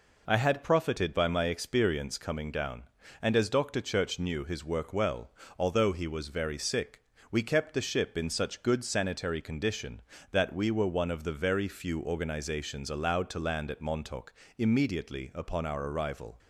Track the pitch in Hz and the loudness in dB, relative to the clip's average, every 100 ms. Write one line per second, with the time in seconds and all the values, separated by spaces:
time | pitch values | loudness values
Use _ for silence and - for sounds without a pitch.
0 | _ _ - 110 143 139 - 160 151 120 | _ _ 2 4 4 2 4 4 4 0
1 | 87 80 85 87 85 82 - 123 107 73 | 2 4 4 4 2 0 0 2 4 2
2 | 69 - - 78 76 76 71 58 - _ | -4 -8 -6 -6 -4 -4 -4 -6 -16 _
3 | - - 110 113 101 135 143 127 - 101 | -20 -4 2 2 4 2 0 -4 0 0
4 | 90 - 90 80 71 82 73 82 78 98 | 0 -2 -2 -2 -4 -6 -2 -4 -2 0
5 | 104 62 58 _ - - 90 110 110 87 | 0 -2 -10 _ -20 -2 0 4 2 2
6 | 82 80 76 82 80 73 - 123 - - | -2 -4 -4 -4 -2 -2 -2 -2 -4 -14
7 | _ _ - 113 117 156 156 135 - 135 | _ _ -2 0 2 0 2 -4 0 0
8 | 95 85 80 - 95 - 120 123 117 107 | 0 -2 -2 -2 -2 0 2 2 2 0
9 | 95 90 90 80 - 78 107 107 69 57 | 0 -2 -2 -2 -4 -2 -2 -2 -10 -12
10 | - - - 95 92 82 110 110 98 87 | -18 -20 0 2 2 2 2 2 2 2
11 | 87 82 80 73 92 98 98 - 87 82 | 0 0 -4 0 2 2 0 -4 -4 -2
12 | - 85 82 78 76 76 - 71 69 76 | -2 -2 -2 -4 -4 -4 -4 -8 -6 -2
13 | 80 90 92 87 80 78 73 73 76 80 | 0 0 -2 -2 -2 -2 -4 -6 -4 -4
14 | 76 65 - _ - - 110 120 139 85 | -4 -10 -10 _ -20 0 4 4 2 0
15 | - 67 65 82 80 87 80 71 71 76 | -4 -8 -8 -8 -4 -2 -2 -2 -2 -2
16 | 76 69 58 - | -2 -4 -12 -14